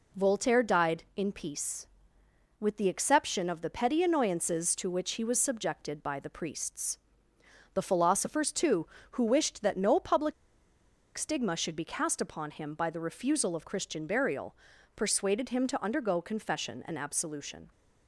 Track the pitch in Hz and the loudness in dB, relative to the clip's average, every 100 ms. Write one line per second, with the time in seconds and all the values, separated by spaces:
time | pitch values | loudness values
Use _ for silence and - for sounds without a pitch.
0 | _ 190 190 202 269 240 220 180 165 165 | _ 2 4 4 4 4 6 4 4 0
1 | - - 196 - 165 147 - - - _ | -6 -4 -2 -2 -8 -6 -6 -8 -12 _
2 | _ _ _ _ _ _ 208 208 196 170 | _ _ _ _ _ _ -2 2 0 2
3 | - 285 - - 180 165 160 - 247 311 | 4 4 4 -2 -2 -2 -6 0 2 4
4 | 359 320 220 170 - 170 170 - 190 180 | 4 4 2 2 0 0 0 -2 0 -2
5 | 185 - 226 247 - 226 175 151 - 151 | -2 -4 0 0 0 0 -4 -4 -6 -6
6 | 147 139 147 - 160 - - - - - | -6 -6 -8 -6 -6 -6 -8 -6 -6 -6
7 | _ _ _ _ _ - - - - 180 | _ _ _ _ _ -20 -6 -6 0 4
8 | 170 196 - 302 302 - 330 185 156 - | 4 4 0 -2 -2 0 2 2 0 -14
9 | - - 226 269 - - 202 180 196 339 | -10 -2 2 4 2 -2 -2 2 2 2
10 | - 320 302 - _ _ _ _ _ _ | 2 0 0 -6 _ _ _ _ _ _
11 | _ - - - 220 165 - 156 160 - | _ -10 -4 -2 0 -2 -4 -4 -8 -2
12 | 320 - 214 - 151 - 151 156 165 165 | -2 0 -4 -4 -8 -8 -8 -2 -2 -2
13 | 160 - 247 302 196 165 - 196 - 160 | -6 -4 0 2 0 -2 -4 -6 -4 -6
14 | 156 226 262 135 90 _ - - _ - | -2 0 0 -2 -8 _ -20 -20 _ -4
15 | 208 - 196 202 254 247 254 - 196 277 | 0 2 2 0 0 -2 0 0 -2 -2
16 | 220 190 - 214 - 156 - 113 - 156 | 0 0 -2 -6 -4 -4 -4 -10 -8 -8
17 | 143 - 160 147 - 80 - _ _ _ | -4 -4 -4 -8 -10 -14 -20 _ _ _